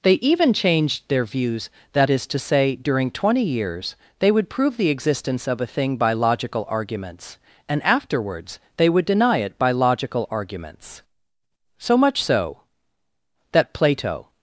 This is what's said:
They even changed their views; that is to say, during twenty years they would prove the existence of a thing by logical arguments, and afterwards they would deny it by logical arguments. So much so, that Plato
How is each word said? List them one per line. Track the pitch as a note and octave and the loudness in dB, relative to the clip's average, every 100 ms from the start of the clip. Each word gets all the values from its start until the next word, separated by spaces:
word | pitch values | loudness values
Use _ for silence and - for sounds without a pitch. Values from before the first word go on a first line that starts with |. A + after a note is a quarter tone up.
They | F#3+ | 4
even | F#3 B3+ E4+ D#4 | 2 2 2 2
changed | G#3 F#3 D#3+ D3+ - _ | 2 2 2 0 -4 _
their | C3+ | -2
views; | A2+ C3 B2 A2+ - _ _ | 0 -2 -2 -4 -8 _ _
that | C#3+ C#3 | 0 2
is | C3+ - | 2 -2
to | C#3 | -6
say, | - D3 C3+ | 0 2 2
during | C3 C3+ C3 C3 | -2 -2 0 -2
twenty | - G3+ B3 | -2 0 0
years | G3+ B2 G2 E2+ - - _ _ | 0 -2 -4 -6 -10 -14 _ _
they | G3 | 2
would | G#3+ F#3+ | 2 0
prove | - C#4 A#3 | -2 -2 2
the | F3+ | 0
existence | C3+ D#3 C#3 - B2+ - | 0 0 -2 -2 -4 -4
of | A#2+ | -4
a | B2 | -4
thing | - C3+ | -2 -4
by | B2 A#2 | 0 0
logical | A2+ A#2 A#2 A#2+ A2+ G#2 | 2 2 0 -2 -6 -4
arguments, | A2 G#2+ G#2+ F#2 F2 - - _ _ - | -6 -4 -8 -8 -14 -20 -20 _ _ -6
and | D3 | -2
afterwards | F3 B3+ - C3 G2+ E2+ E2+ - _ - | 2 0 0 -4 -2 -8 -12 -20 _ 0
they | E3+ | 2
would | F3 | 2
deny | F3 G3 B3 E3+ | 2 2 2 2
it | G2+ _ | -2 _
by | B2+ | 0
logical | B2+ B2+ B2 B2+ B2 G#2 | 4 2 2 -2 -4 -4
arguments. | A2 F#2+ F#2+ D#2 - - - _ _ _ _ _ _ _ _ | -6 -6 -10 -12 -16 -20 -20 _ _ _ _ _ _ _ _
So | - B3 | 0 4
much | C#4 C4+ | 4 0
so, | - A#2 E2 - _ _ _ _ _ _ _ _ _ | 0 0 -2 -10 _ _ _ _ _ _ _ _ _
that | E3 - | 0 0
Plato | - D3+ C#3 G#2 D2+ - _ | 0 2 2 -4 -8 -12 _